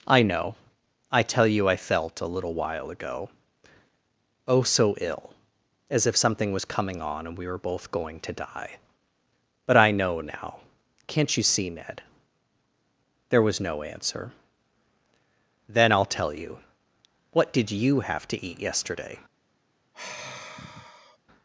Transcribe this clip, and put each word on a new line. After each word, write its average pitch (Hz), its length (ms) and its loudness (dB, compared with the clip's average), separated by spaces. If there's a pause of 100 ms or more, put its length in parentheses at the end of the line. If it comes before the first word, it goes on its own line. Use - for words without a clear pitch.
"I 127 160 8
know, 90 320 0 (560)
I 120 120 4
tell 117 240 4
you 104 200 4
I 92 80 4
felt 85 460 -2
a - 40 -4
little 85 300 -4
while 80 340 -4
ago 71 400 -10 (1160)
oh, 127 160 4
so 107 360 2
ill, 82 340 -6 (560)
as 123 180 0
if 113 100 0
something 107 340 0
was 95 140 -4
coming 95 360 -4
on 78 240 -8
and 82 120 -10
we 90 100 -8
were 90 120 -8
both 90 340 -6
going 80 280 -6
to - 140 -8
die. - 440 -12 (880)
But 123 100 6
I 107 140 8
know 92 300 0
now. - 400 -12 (440)
Can't - 320 0
you 113 60 0
see, 95 260 0
Ned?" - 320 -12 (1300)
There 120 140 6
was 104 180 2
no 78 220 -4
answer. - 480 -8 (1400)
"Then 113 240 6
I'll 98 160 6
tell 78 260 -4
you. 80 260 -12 (720)
What - 220 2
did 110 160 2
you 123 300 2
have 80 300 -4
to - 140 -6
eat 85 160 -12
yesterday?" - 600 -6 (2250)